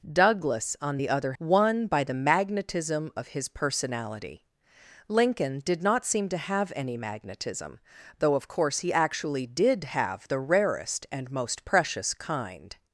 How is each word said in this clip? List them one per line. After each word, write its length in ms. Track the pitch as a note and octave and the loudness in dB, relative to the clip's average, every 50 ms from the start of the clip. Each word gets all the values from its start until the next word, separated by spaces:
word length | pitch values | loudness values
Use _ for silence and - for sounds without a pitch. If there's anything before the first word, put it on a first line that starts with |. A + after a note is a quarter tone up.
| - - | -14 0
Douglas, 640 | D3+ F3 F#3 G#3+ A3+ G3 - C#3+ A#2 A2 - - - _ | 4 6 6 6 6 2 0 -2 -2 -2 -4 -6 -8 _
on 160 | D3 C#3+ C#3+ | -4 -4 -2
the 140 | C#3 C#3 G2+ | -2 0 0
other 240 | C3 C#3 C3+ C3+ C3 | 0 0 0 -2 -4
won 480 | - E3+ D#3+ F#3 G3 G#3+ A3 A3 A#3 A#3 | -4 2 4 6 6 6 4 2 0 -2
by 160 | G3+ D#3 D3 C#3 | 0 0 0 0
the 100 | C3 B2+ | 0 -2
magnetism 960 | C3 C3+ D3 D#3 F#3 G3+ G3 G#3 G3+ F#3+ - - E3+ D#3 D#3+ D#3 D3+ D#3 D#3 _ | 2 4 4 4 4 2 0 -2 -4 -4 -2 -4 -4 -2 -2 -2 -2 -4 -6 _
of 120 | - - | -10 -12
his 200 | - - C#3+ B2+ | -8 -6 -6 -6
personality. 960 | - _ - D3 C#3 - - - B2+ B2 A#2 A2+ G#2+ G#2+ G#2 - C#2 D2+ - _ _ _ _ _ _ _ - - - - - _ | -6 _ -2 -2 -2 0 -2 -2 -2 -4 -4 -4 -6 -8 -10 -10 -12 -14 -16 _ _ _ _ _ _ _ -20 -20 -20 -20 -20 _
Lincoln 520 | - G#3 A3 A#3+ B3 A#3+ - D#3 C3+ C3+ C#3 | 0 2 4 4 4 2 0 -2 -2 -2 -4
did 220 | C#3 F3 F3+ D#3+ | 0 0 -2 2
not 240 | F3 G3+ A3+ B3 - | 2 2 2 2 0
seem 240 | - - G#3+ G3+ F#3 | 0 -2 0 0 -2
to 80 | F#3 | -4
have 340 | E3 D3 - G3 G3 G3+ F#3 - | -6 -4 -2 0 0 0 -2 -2
any 200 | - C3+ B2+ A#2+ | -6 -4 -4 -4
magnetism, 840 | A#2 A#2 G#2+ G#2 A2 - G2+ F#2+ _ - A#2+ F#2 - D#2 D2+ B1 - _ _ - - - - - _ | -6 -6 -6 -8 -8 -10 -12 -10 _ -6 -6 -6 -6 -10 -10 -14 -18 _ _ -20 -20 -20 -20 -4 _
though 160 | - D3+ C#3+ | 4 4 4
of 120 | C3+ - | 4 0
course 320 | _ - - E3 C#3+ - - | _ 0 0 2 2 0 -2
he 140 | - F3 - | -2 0 2
actually 520 | E3 D#3+ D#3 - - - D#3 C#3+ C3+ C3 | 2 2 2 0 -4 -4 -4 -4 -4 -4
did 400 | B2 B2 D3 G3 B3+ C4+ G3 D#3 | -4 0 2 4 4 4 2 -2
have 420 | C3 - D3 A#2 F#2+ F#2+ G2 - | -4 0 0 0 0 -2 -8 -6
the 120 | _ C#3+ C3+ | _ -4 -4
rarest 680 | C3+ C#3 F3 G3 G#3 F3+ G#2+ C2+ E2 - - - - _ | 2 4 4 4 4 2 -2 -4 -6 -8 -8 -8 -8 _
and 220 | - C3+ C3 B2+ | -8 -8 -8 -6
most 320 | C3+ C3+ B2 A2+ - - _ | -4 -4 -4 -4 -6 -10 _
precious 500 | - - F#3 D#3 - - G2+ F#2+ - - | 4 4 4 4 4 -4 -4 -4 -6 -6
kind. 600 | _ - - D#3+ C#3 A#2 F#2+ F#2 C#2+ D2+ G2 - _ _ _ | _ -4 -4 -2 -2 -4 -6 -10 -14 -16 -18 -20 _ _ _